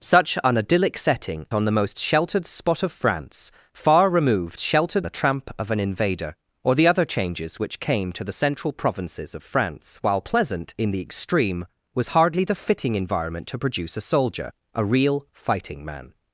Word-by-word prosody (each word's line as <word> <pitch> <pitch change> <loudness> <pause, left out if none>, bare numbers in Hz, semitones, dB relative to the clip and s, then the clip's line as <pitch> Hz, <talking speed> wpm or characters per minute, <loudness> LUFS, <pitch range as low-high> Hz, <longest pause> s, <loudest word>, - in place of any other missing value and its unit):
Such 180 0 +5
an 130 -2 +4
idyllic 175 - +2
setting, 115 - 0
on 105 -1 +1
the 105 - +1
most 105 -2 0
sheltered 170 +4 +2
spot 170 +2 0
of 180 - -2
France 80 - -1 0.2
far 165 +5 +6
removed 120 - +1
sheltered 170 +5 +2
the - - -6
tramp 135 -2 -1
of 110 0 -6
an 110 - +1
invader, 95 -5 -2 0.3
or 130 0 +3
the 160 +3 +6
other 175 0 +5
changes 85 - -3
which - - -4
came 95 -4 -1
to - - -6
the 105 - -6
central 145 - 0
provinces 90 -8 -4
of - - -11
France - - -2
while 100 0 +1
pleasant 100 - -1
in 110 -1 -1
the 95 -1 -3
extreme 90 0 0 0.3
was 125 - 0
hardly 170 +3 +4
the 205 - 0
fitting 145 - 0
environment 85 -3 -4
to 125 - -6
produce 95 -10 -3
a - - -4
soldier, 130 +1 0 0.2
a 115 - 0
real 140 +5 +2
fighting 75 0 -4
man. 70 -4 -12
115 Hz, 180 wpm, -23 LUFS, -, 0.3 s, far